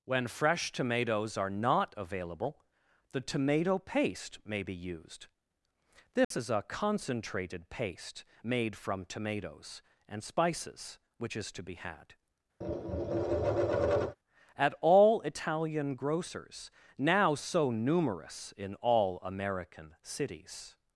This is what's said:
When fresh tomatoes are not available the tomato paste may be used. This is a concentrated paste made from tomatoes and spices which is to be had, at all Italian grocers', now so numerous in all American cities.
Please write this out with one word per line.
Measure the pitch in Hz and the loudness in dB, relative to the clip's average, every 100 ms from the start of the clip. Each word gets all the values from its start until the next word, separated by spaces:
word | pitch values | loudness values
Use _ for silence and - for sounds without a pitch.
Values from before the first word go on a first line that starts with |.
When | - 127 117 | 0 0 0
fresh | - 151 170 - | 2 2 2 -2
tomatoes | - 131 120 117 107 110 107 | -2 0 2 2 2 0 -2
are | 98 | -2
not | 98 117 165 202 - | 0 2 2 2 -6
available | 87 95 87 82 123 - _ _ _ _ _ | -6 -6 -6 -4 -4 -4 _ _ _ _ _
the | 139 | -6
tomato | - 151 139 151 170 190 | -2 0 4 4 2 0
paste | - 277 247 90 - - | 0 0 0 -2 -12 -14
may | 101 104 | -6 -4
be | 98 | -4
used. | 90 90 82 - - - _ _ _ _ _ _ - _ | -6 -6 -8 -10 -18 -20 _ _ _ _ _ _ -20 _
This | - 254 135 | 0 0 0
is | 117 | 0
a | 107 | 0
concentrated | - - 208 208 - 120 - 104 92 90 82 | 0 -2 0 0 0 -4 -2 -4 -4 -8 -10
paste | - 113 - - - - - | -4 -4 -4 -14 -16 -20 -10
made | 113 123 113 101 | -2 0 0 -2
from | - 95 | -4 -4
tomatoes | 92 - 107 104 87 73 - - _ _ _ | -4 -6 -4 -4 -6 -12 -16 -18 _ _ _
and | 104 | -12
spices | - - 170 165 - - - - _ _ | -4 0 2 0 -10 -12 -16 -16 _ _
which | 117 | -6
is | 113 98 | -6 -8
to | - | -10
be | 92 | -12
had, | 87 90 76 - - _ _ _ _ - - - - - - - - - - - - - - - - _ _ - - | -10 -10 -10 -18 -20 _ _ _ _ -6 -6 -4 -4 -2 -2 0 0 2 2 2 2 4 2 0 -6 _ _ -20 0
at | 143 - | 0 2
all | 160 190 214 226 | 8 10 10 6
Italian | 160 - - 156 160 151 143 | -2 -6 -4 -2 -2 -2 -2
grocers', | 127 139 160 - 90 - - - - - - | -2 -2 -2 -4 -12 -12 -16 -18 -20 -20 0
now | 143 190 185 | 2 6 4
so | 147 - 180 135 | 2 2 2 4
numerous | 113 120 175 147 90 65 - - - | 2 2 4 2 0 -8 -14 -14 -8
in | 98 | -8
all | 101 120 117 98 90 | -2 4 6 6 0
American | 92 95 101 95 87 - 78 78 | -6 -2 -2 -2 -6 -14 -18 -18
cities. | - - 139 80 90 - - _ _ | -14 -6 -6 -6 -14 -16 -16 _ _